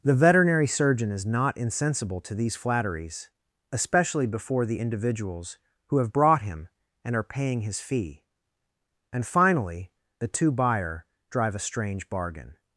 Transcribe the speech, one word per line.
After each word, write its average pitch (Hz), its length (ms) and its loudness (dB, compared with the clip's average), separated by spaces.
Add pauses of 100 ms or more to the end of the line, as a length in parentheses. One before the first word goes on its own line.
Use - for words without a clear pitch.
The 139 120 4
veterinary 170 500 6
surgeon 123 460 2
is 98 160 -4
not 120 300 0
insensible 120 640 -2
to - 120 -12
these 113 220 -2
flatteries, 98 760 -4 (420)
"especially 160 540 0
before 117 400 -2
the 110 140 -4
individuals 107 800 -4 (300)
who 143 100 2
have 120 160 0
brought 151 300 4
him 82 260 -10 (360)
and 120 120 -2
are 110 80 0
paying 131 380 -4
his 104 180 -6
fee, 87 440 -6 (880)
and 120 140 -4
finally 117 680 2 (280)
the 113 80 -4
two 160 240 0
buyer 107 520 0 (260)
drive 110 260 0
a 101 40 -6
strange 101 500 -6
bargain. 82 480 -6 (180)